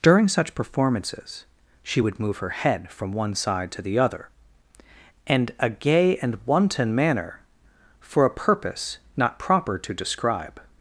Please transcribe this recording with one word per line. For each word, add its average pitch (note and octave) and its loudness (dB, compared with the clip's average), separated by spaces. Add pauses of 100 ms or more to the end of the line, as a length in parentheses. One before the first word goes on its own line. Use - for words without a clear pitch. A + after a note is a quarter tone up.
During G3 8
such - 0
performances, - -4 (360)
she - -2
would A2 0
move G#2 -2
her F#2 -6
head F#2 -2
from G2 -8
one G#2 -4
side F#2 -4
to - -10
the G2 -2
other, - 0 (960)
and B2+ 0
a B2 2
gay E3 2
and A#2+ -2
wanton C#3 2
manner, B2 -2 (580)
for - 2
a B2 4
purpose - -2 (160)
not A#2+ 0
proper B2 0
to - -8
describe. F#2 -4 (200)